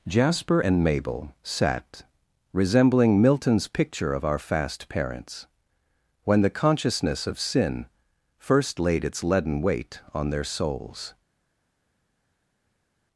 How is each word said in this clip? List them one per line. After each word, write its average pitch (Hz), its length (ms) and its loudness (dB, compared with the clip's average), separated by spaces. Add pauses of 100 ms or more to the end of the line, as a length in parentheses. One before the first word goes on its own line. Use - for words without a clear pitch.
Jasper 147 520 2
and 92 260 2
Mabel 69 580 -2
sat, - 640 -4 (500)
resembling 113 680 4
Milton's 123 480 2
picture 87 460 -4
of 69 100 -4
our 76 140 0
fast 76 500 -6
parents, 62 600 -8 (760)
when 104 180 4
the 98 80 4
consciousness 123 760 0
of - 120 -6
sin 67 480 -2 (520)
first - 400 0
laid 85 260 0
its - 200 -6
leaden 80 380 0
weight 76 400 -4 (120)
on 73 160 -4
their 73 140 -4
souls. - 720 -8 (2000)